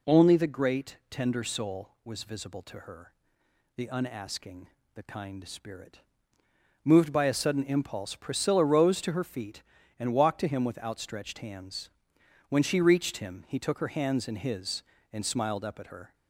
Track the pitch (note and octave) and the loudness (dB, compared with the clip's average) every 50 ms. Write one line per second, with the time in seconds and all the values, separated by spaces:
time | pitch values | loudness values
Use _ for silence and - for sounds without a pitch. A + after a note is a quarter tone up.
0 | _ C#3 D3+ D#3+ E3+ F3 F3 E3 E3 D3+ C3 C#3 C#3 B2+ C3 C3+ C#3 - - _ | _ 8 8 8 10 8 8 6 4 -2 -2 -2 -2 0 0 -2 -6 -10 -18 _
1 | _ _ - - B2+ B2 A#2+ B2 A2 - - - A2 G2+ F#2+ F#2 G2 _ _ _ | _ _ -6 -2 -2 0 0 -2 -4 -6 -6 -6 -6 -6 -8 -10 -12 _ _ _
2 | _ A#2 A2+ - - - A2 G2+ - G2 - F#2+ - - - G2+ - - F2+ E2 | _ -12 -12 -12 -10 -12 -12 -12 -12 -12 -14 -14 -14 -14 -18 -16 -16 -16 -16 -18
3 | F2 - _ _ _ _ _ _ _ _ _ _ _ _ _ - B2 A2+ B2+ B2+ | -18 -20 _ _ _ _ _ _ _ _ _ _ _ _ _ -10 -8 -6 -4 -4
4 | B2+ B2 A#2 G#2+ G2 F#2 - - - G2+ F#2 F2+ F#2 - _ _ _ _ _ - | -4 -4 -6 -10 -10 -10 -10 -12 -12 -14 -16 -16 -18 -20 _ _ _ _ _ -18
5 | - - - G#2+ G2+ G2 G2 F#2+ F#2+ - - - _ G#2+ F#2+ F2+ - - _ - | -18 -12 -12 -12 -10 -10 -12 -14 -14 -14 -16 -16 _ -18 -18 -18 -18 -20 _ -20
6 | _ _ _ _ _ _ _ _ _ _ _ _ _ _ _ _ _ C#3+ D#3 E3+ | _ _ _ _ _ _ _ _ _ _ _ _ _ _ _ _ _ 8 8 8
7 | E3 D3+ C#3 D3+ C#3+ C#3 B2 - - D3+ C#3+ C#3 C3+ - C#3 C#3+ C#3 - - G2+ | 8 6 0 0 2 2 0 0 0 0 0 0 -2 0 0 0 0 -2 -6 -8
8 | G2 - - - - - C3 - - G3+ G3+ F#3+ D#3+ C#3+ D3+ D3+ E3 F3+ F#3+ - | -8 -8 -12 -12 -10 -8 -6 -2 0 2 4 4 6 6 6 6 6 6 4 0
9 | - F#3 D3+ F3+ F3 - - C3+ G#2+ G2+ - - _ _ _ _ _ _ _ _ | -4 -4 -4 -4 -6 -6 -8 -10 -10 -10 -12 -20 _ _ _ _ _ _ _ _
10 | A#2+ B2 A#2 C3 D3 D#3+ D#3 - - D#3 C#3 C3 B2 A#2+ A2 - A2+ A2+ A2+ - | -4 0 4 4 4 4 2 0 -2 -2 0 0 -2 -2 -4 -6 -8 -8 -8 -8
11 | - - - G#2 G2+ - - - - A2 G2 F#2+ F#2 F#2+ - - - - _ _ | -10 -10 -10 -10 -10 -10 -12 -12 -12 -12 -12 -12 -14 -12 -12 -12 -12 -12 _ _
12 | _ _ _ _ _ _ _ _ _ _ C#3 C#3+ C#3+ - - F3+ E3+ E3+ F3 F3 | _ _ _ _ _ _ _ _ _ _ 2 2 4 4 2 4 8 8 6 6
13 | - - - - G#2+ F#2 F2+ G2 - _ - C3 - - D3 - D#3+ - - D#3 | 4 -6 -8 -8 -10 -10 -10 -14 -10 _ -6 -4 -2 -4 -4 -2 -4 -6 -4 -4
14 | C#3+ C3+ C3+ B2+ - - A2 G2 - C3 A2 F#2 F#2 - - - _ _ _ _ | -2 0 0 -2 -2 -4 -8 -4 -4 -4 -4 -4 -6 -8 -8 -8 _ _ _ _
15 | _ _ - G#2+ G#2 - - B2 A2 A2 G#2+ G2+ G#2 G#2 G2+ - G2 - G2 F2+ | _ _ -10 -6 -6 -4 -2 -2 -2 -2 -2 -4 -6 -8 -10 -10 -16 -16 -16 -18
16 | F2+ - _ _ _ | -18 -20 _ _ _